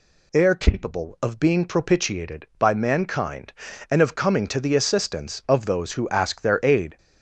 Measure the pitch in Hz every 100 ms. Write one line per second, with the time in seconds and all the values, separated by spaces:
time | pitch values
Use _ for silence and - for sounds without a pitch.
0 | _ _ _ 151 185 180 - - 95 87
1 | 80 - 120 113 160 175 175 170 156 175
2 | - 95 82 80 - _ 110 107 117 147
3 | 185 143 85 69 - - - - - 147
4 | 151 - 185 175 101 131 139 143 - 202
5 | - 82 73 - - 131 110 92 85 -
6 | 117 98 92 - 110 104 135 135 80 -
7 | _ _